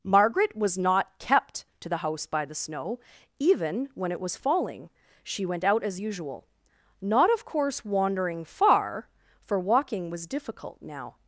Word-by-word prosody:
Margaret 215 - +4
was 200 -4 +2
not 190 +1 +1
kept 275 +3 +1
to 170 - -11
the 170 - -1
house 155 -2 -3
by 155 -1 -2
the 150 +1 -11
snow, 165 +10 -3 0.4
even 275 - +1
when 185 -7 -4
it 175 - -5
was 180 -1 0
falling. 310 +7 -2 0.3
She 195 - -4
went 180 -1 -4
out 205 +4 +3
as 195 -3 -4
usual 195 -10 -7 0.6
not 225 - +5
of 460 0 -2
course 280 -6 -1
wandering 195 -4 -1
far, 400 - +3 0.4
for 205 - 0
walking 210 -2 +1
was 170 0 -7
difficult 285 - -8
now. - - -11
195 Hz, 160 wpm, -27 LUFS, 175-250 Hz, 0.6 s, not